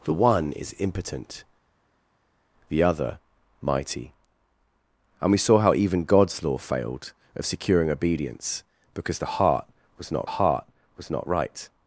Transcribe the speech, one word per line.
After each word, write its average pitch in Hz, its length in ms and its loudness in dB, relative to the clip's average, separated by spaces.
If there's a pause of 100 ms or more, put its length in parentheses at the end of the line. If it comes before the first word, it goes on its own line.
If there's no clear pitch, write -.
The 80 100 -2
one 90 400 2
is - 260 -12
impotent, 90 640 -6 (1300)
the 78 120 2
other 76 380 0 (420)
mighty. 67 520 -4 (1040)
And 92 120 4
we 101 60 6
saw 107 220 6
how 98 140 6
even 90 300 2
God's 98 380 4
law 69 160 -2
failed 64 540 -6 (240)
of - 100 -8
securing 87 440 0
obedience, 73 720 -4 (300)
because - 260 -8
the - 60 -4
heart 78 400 2 (320)
was - 140 -12
not 69 180 -4
heart 80 400 0 (320)
was - 140 -18
not 76 180 -4
right. 82 420 -4 (180)